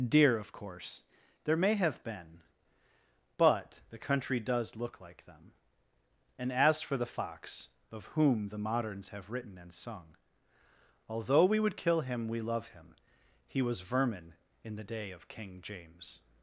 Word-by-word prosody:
Deer, 140 Hz, -2 st, +8 dB
of 105 Hz, -1 st, -9 dB
course, 90 Hz, -4 st, -10 dB, 0.4 s
there 155 Hz, -, +3 dB
may 195 Hz, +6 st, +4 dB
have 170 Hz, -, +1 dB
been; 85 Hz, -7 st, -10 dB, 1.0 s
but -, -, +4 dB
the 115 Hz, -, -12 dB
country 135 Hz, 0 st, 0 dB
does 120 Hz, 0 st, -1 dB
look 120 Hz, +1 st, -6 dB
like 90 Hz, -1 st, -17 dB
them; -, -, -21 dB, 0.9 s
and 125 Hz, +1 st, -2 dB
as 155 Hz, +5 st, +6 dB
for 140 Hz, -, -1 dB
the 120 Hz, -, 0 dB
fox, 90 Hz, -, -6 dB, 0.2 s
of 110 Hz, -1 st, -10 dB
whom 135 Hz, -9 st, +3 dB
the 105 Hz, +1 st, -9 dB
moderns 110 Hz, -2 st, -2 dB
have 100 Hz, -1 st, -11 dB
written 120 Hz, -5 st, -7 dB
and 90 Hz, -1 st, -16 dB
sung, 90 Hz, -5 st, -10 dB, 0.9 s
"Although 115 Hz, +9 st, +5 dB
we 215 Hz, +3 st, +4 dB
would 215 Hz, 0 st, +1 dB
kill 170 Hz, -1 st, +3 dB
him 125 Hz, -4 st, -3 dB
we 115 Hz, +1 st, -2 dB
love 115 Hz, 0 st, -2 dB
him," -, -, -21 dB, 0.5 s
he 135 Hz, -, 0 dB
was 120 Hz, -6 st, 0 dB
vermin 95 Hz, -5 st, -1 dB, 0.3 s
in 110 Hz, -2 st, -8 dB
the 110 Hz, -, -8 dB
day 110 Hz, -2 st, -6 dB
of 90 Hz, -3 st, -15 dB
King 95 Hz, -4 st, -11 dB
James. 90 Hz, -3 st, -10 dB
115 Hz, 160 wpm, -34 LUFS, 100-130 Hz, 1.0 s, Deer